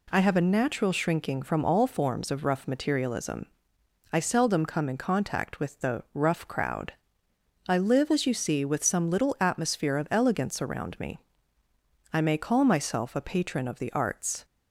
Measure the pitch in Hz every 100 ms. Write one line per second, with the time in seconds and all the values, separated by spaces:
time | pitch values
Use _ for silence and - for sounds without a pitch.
0 | - 190 196 185 180 208 269 - 196 175
1 | - 160 151 135 131 156 - 180 254 -
2 | 139 110 - 139 143 135 - 131 - 139
3 | 127 113 - - - _ _ _ _ _
4 | _ 165 - 240 247 180 160 170 143 131
5 | - 190 202 - - - 143 - 135 113
6 | - 147 156 170 - - 64 57 - -
7 | _ _ _ _ _ _ - 180 196 254
8 | 302 302 269 226 - 147 139 147 - 180
9 | 165 180 277 - 180 - 160 - 147 139
10 | 147 214 254 190 131 - 139 - 87 -
11 | - - _ _ _ _ _ _ _ _
12 | _ 160 156 151 - 247 277 160 - 117
13 | 120 143 - 180 175 151 127 127 123 151
14 | 113 - - - - _ _